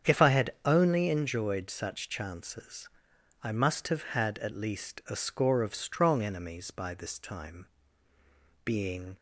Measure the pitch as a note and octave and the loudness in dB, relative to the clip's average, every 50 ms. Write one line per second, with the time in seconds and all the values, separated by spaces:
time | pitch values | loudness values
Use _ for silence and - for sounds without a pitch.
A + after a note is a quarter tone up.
0 | _ - D3 - D#3+ C#3+ C3+ C3+ B2+ C3+ - _ - C#3+ D3+ E3+ F3+ F3 F3 F3 | _ 4 6 8 8 8 8 4 2 0 -4 _ 2 4 6 6 6 6 4 2
1 | F3 F3 D#3 D3+ D3 C3 - A#2 G#2+ G#2 G2 G2 F#2 - - - A2 G2 - - | 2 2 2 0 0 0 -2 -2 0 0 -2 -2 -4 -6 -8 -6 -6 -6 -6 -8
2 | - - - - G#2+ G2 F2 E2+ - - - - - - - - - - _ - | -10 -8 -6 -6 -6 -6 -8 -10 -12 -12 -14 -14 -16 -14 -16 -16 -16 -18 _ -20
3 | _ _ _ _ _ _ _ _ - A2+ G#2+ A2+ C3 D3+ - - - - E3 D3+ | _ _ _ _ _ _ _ _ -6 -4 0 2 2 2 2 0 -2 -2 -2 -2
4 | - - - B2+ A2 G#2+ G#2 - - G#2+ - G2+ G#2+ A2 G2+ - - - - - | -2 -2 0 0 0 0 0 -2 -6 -6 -4 -4 -4 -4 -4 -4 -8 -14 -14 -16
5 | _ - - - - - - - C3+ C3 C3 B2 A2+ G#2 - - - - - - | _ -8 -8 -6 -6 -8 -2 2 2 4 4 2 2 -2 -4 -8 -10 -10 0 2
6 | F3 E3+ D#3 B2 G#2 G#2 F#2+ F2 F2 E2+ E2+ F2 F#2 - - - F#2 F2+ F2 F2 | 4 4 4 2 0 -2 -4 -6 -8 -8 -8 -10 -12 -12 -8 -6 -6 -6 -6 -8
7 | E2+ - - - - - G#2 F2 D#2 D#2 E2+ F2 F#2 _ _ _ _ _ _ _ | -10 -10 -10 -12 -10 -10 -10 -10 -10 -12 -14 -16 -20 _ _ _ _ _ _ _
8 | _ _ _ _ _ _ _ _ _ _ _ _ _ - A2+ G#2 G2 F#2+ F2+ F2+ | _ _ _ _ _ _ _ _ _ _ _ _ _ -2 0 0 0 -2 -4 -6
9 | F2+ F#2 F#2+ - | -8 -12 -12 -14